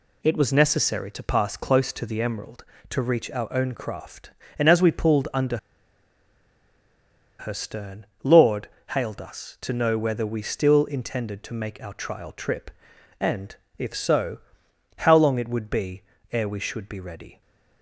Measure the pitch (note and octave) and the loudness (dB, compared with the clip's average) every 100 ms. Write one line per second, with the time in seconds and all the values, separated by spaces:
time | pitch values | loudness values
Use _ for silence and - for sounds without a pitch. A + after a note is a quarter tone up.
0 | _ _ D#3 D#3 B2+ C#3 D3 - - G2+ | _ _ -2 2 2 4 2 2 -2 -4
1 | G2 - - A#2 G#2 - - C3 C3 - | -8 -10 -2 0 -2 -6 2 2 2 -8
2 | A2+ A2 A#2+ A2+ G#2 A#2+ - - - - | -6 -4 -4 -6 -12 -18 -20 -20 -8 -4
3 | B2 A#2+ - C3 A#2 C3 C3 A#2+ - F2 | -2 -4 -4 -6 -4 -2 -4 -6 -8 -10
4 | - - - _ - - D3+ E3+ F3+ - | -12 -20 -20 _ -18 2 6 8 6 4
5 | D#3+ D3 B2+ C3+ C3 A#2 _ _ _ _ | 4 4 2 -2 -2 -4 _ _ _ _
6 | _ _ _ _ _ _ _ _ _ _ | _ _ _ _ _ _ _ _ _ _
7 | _ _ _ _ - G2+ - A2 G2+ G2 | _ _ _ _ -10 -10 -8 -10 -10 -14
8 | - _ C3+ E3 B2 G#2+ - _ - C3+ | -18 _ 6 8 8 2 -8 _ -6 -4
9 | A#2 G#2 F#2 - - - - A#2+ A#2 A2+ | -4 -6 -12 -12 -16 -12 -6 -2 0 0
10 | A2 A2 G#2+ A2 G#2 - D3 D3 D3 C#3 | -2 -2 -4 -4 -6 0 4 4 4 -4
11 | - B2+ A2+ G2+ - A#2 A2 - A2 - | -6 -6 -6 -10 -8 -6 -6 -8 -14 -10
12 | - G#2 E2+ - - - - - _ _ | -10 -8 -10 -8 -4 -4 -6 -18 _ _
13 | _ _ F#3+ G#2+ G2 - _ - C3 - | _ _ -2 -2 -8 -16 _ -8 -6 -4
14 | - D3 F2 - _ _ _ _ _ - | 0 0 0 -10 _ _ _ _ _ -2
15 | D#3+ D#3+ D3+ B2+ A#2 A#2+ G#2+ A2+ F#2+ F#2 | 6 6 6 2 -2 -4 -2 -4 -4 -10
16 | _ _ _ A#2+ G#2 G2+ - A2+ G2 G2 | _ _ _ -4 -2 -4 -6 -8 -8 -10
17 | F2+ E2 - - _ _ _ _ | -10 -14 -16 -20 _ _ _ _